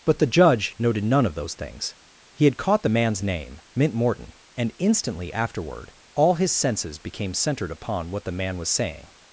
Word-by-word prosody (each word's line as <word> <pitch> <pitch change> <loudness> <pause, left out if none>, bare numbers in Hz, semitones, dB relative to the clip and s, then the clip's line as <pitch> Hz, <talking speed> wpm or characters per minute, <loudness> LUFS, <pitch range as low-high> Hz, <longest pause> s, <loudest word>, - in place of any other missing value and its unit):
But 155 - +3
the 155 - +4
judge 130 - +5
noted 115 -3 +1
none 130 +3 +4
of 80 - -8
those - - -6
things. - - -7 0.4
He 150 - +3
had 140 -4 +5
caught 210 +2 +2
the - - +1
man's 110 -2 +2
name, 80 -7 -5
Mint 145 +5 +2
Morton, 115 -1 -1 0.2
and 120 -2 -2
instantly 185 - 0
afterward 115 +1 -5 0.2
all 165 +5 +5
his 185 +1 +2
senses 105 - 0
became 95 -3 -7
centered 105 - -1
upon 85 +1 -6
what 100 +2 -6
the - - -6
man 95 0 -4
was 85 -1 -4
saying. - - -1
115 Hz, 195 wpm, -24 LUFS, 95-145 Hz, 0.4 s, judge